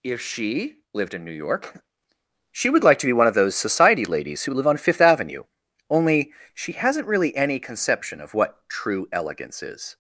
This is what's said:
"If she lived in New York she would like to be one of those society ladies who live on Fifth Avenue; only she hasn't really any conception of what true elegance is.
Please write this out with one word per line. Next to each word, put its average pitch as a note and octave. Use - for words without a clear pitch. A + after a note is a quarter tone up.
"If B2
she C3
lived G2
in F2
New E2
York D#2+
she -
would D4+
like D3
to -
be B2
one A#2
of A2
those G2
society E3
ladies D2+
who C3+
live C3+
on D3
Fifth E3+
Avenue; A2
only D#3
she -
hasn't C4+
really F#3
any C#3
conception -
of D2+
what -
true G2
elegance D2+
is. -